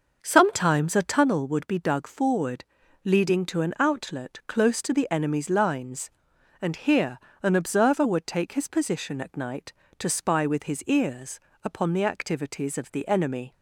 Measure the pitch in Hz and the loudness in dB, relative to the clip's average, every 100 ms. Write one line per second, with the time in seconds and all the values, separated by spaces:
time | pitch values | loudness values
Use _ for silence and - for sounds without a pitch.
0 | _ _ - 320 381 - 175 151 156 208 | _ _ 2 6 6 4 2 2 2 0
1 | 185 - 285 175 135 151 - 185 170 143 | 0 2 2 2 0 -4 -2 -2 0 -2
2 | - - 269 240 131 123 - _ _ _ | -4 -2 0 0 -2 -6 -14 _ _ _
3 | 185 196 190 185 180 170 165 - 294 285 | 2 2 4 2 0 -2 -2 0 0 0
4 | - 143 127 - - 226 220 226 - 277 | -6 -10 -10 -16 -6 2 2 2 -2 -2
5 | 262 160 151 147 147 190 208 135 127 127 | 0 0 0 -2 0 2 2 0 -8 -12
6 | - _ _ _ _ _ 180 160 - 294 | -14 _ _ _ _ _ -6 -2 2 2
7 | 135 123 - _ 196 185 175 202 240 285 | 2 -6 -20 _ 2 2 2 4 4 4
8 | 277 170 - 175 175 277 - 320 - 170 | 2 0 -2 -4 -4 -4 -2 -4 -2 -4
9 | - 139 - - 123 139 - _ _ _ | -4 -8 -6 -6 -6 -8 -12 _ _ _
10 | 180 - - 160 151 147 - 143 - 285 | -4 -2 0 2 2 -2 -4 -6 0 0
11 | 190 123 131 - _ _ - - 175 180 | 0 -4 -14 -18 _ _ -12 -4 -2 0
12 | 202 - - 151 143 - 139 143 131 139 | -2 -4 -6 -4 -4 -6 -4 -4 -6 -8
13 | - 202 147 127 127 _ | 0 0 0 -4 -10 _